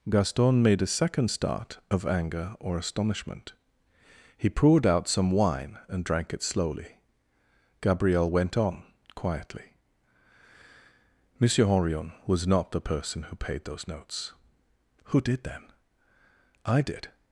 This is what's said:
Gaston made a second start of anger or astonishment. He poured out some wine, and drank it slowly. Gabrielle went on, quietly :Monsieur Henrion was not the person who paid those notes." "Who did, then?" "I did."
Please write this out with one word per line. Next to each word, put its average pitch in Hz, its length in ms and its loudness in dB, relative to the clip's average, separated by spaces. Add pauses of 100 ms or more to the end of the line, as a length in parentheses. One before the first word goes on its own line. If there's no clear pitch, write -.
Gaston 120 540 4
made 104 180 6
a 95 60 0
second 147 420 0
start - 500 -6 (120)
of 90 160 0
anger 85 520 -4
or 90 200 -4
astonishment. - 760 -6 (840)
He 107 100 0
poured 147 380 4
out 87 220 2
some 92 220 2
wine, 87 480 0 (100)
and 90 160 -4
drank 82 280 -2
it - 100 -8
slowly. - 580 -4 (800)
Gabrielle 90 480 2
went 90 260 0
on, 92 280 -2 (320)
quietly - 580 -8 (1700)
:Monsieur 120 260 4
Henrion 82 460 0 (160)
was 90 180 0
not 92 260 2
the 87 80 -4
person 78 440 -6
who - 120 -14
paid - 280 -8
those - 240 -12
notes." - 460 -12 (720)
"Who 139 160 2
did, 127 220 -2
then?" - 280 -14 (920)
"I 127 180 2
did." - 280 -8 (220)